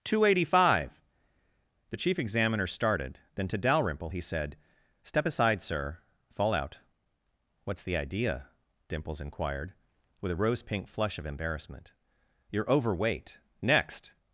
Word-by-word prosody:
"'Two 215 0 +3
eighty 195 -5 +7
five!'" 175 - +5 0.9
The - - -7
chief 185 +1 +1
examiner 110 - +2
started, 90 - -1 0.2
then 95 -1 -3
to - - -1
Dalrymple 85 -1 +2
he 90 0 -5
said: 75 -4 -1 0.5
"Step 150 +2 +1
aside, 115 - +4
sir. 70 +4 -4 0.3
Fall - - +1
out." - - -3 0.9
"What's - - -5
the - - -2
idea?" 65 +1 -2 0.4
Dimples 80 -1 -6
inquired, 75 +2 -5 0.5
with 95 - -3
a - - -1
rose 110 +6 +1
pink 100 -4 -5
flush 105 -3 -2
of 75 - -9
embarrassment. 75 +1 -7 0.6
"You're 105 +2 -2
overweight. 115 - +1 0.2
Next!" - - +3
95 Hz, 135 wpm, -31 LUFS, 80-115 Hz, 0.9 s, eighty